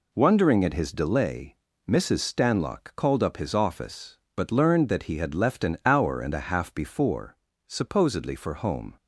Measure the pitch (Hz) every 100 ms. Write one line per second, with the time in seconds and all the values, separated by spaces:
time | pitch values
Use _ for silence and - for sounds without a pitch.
0 | _ - 151 208 175 107 90 71 78 -
1 | 131 123 92 62 - _ _ _ - 139
2 | - - - - 123 107 71 50 - -
3 | 147 139 92 - 73 104 101 - 57 -
4 | - _ _ - 92 117 160 170 127 92
5 | - 78 80 78 117 - 87 82 - 143
6 | 90 62 65 76 71 90 85 - 73 -
7 | 135 62 50 _ _ _ _ - 131 208
8 | 165 85 62 67 - - 110 67 53 -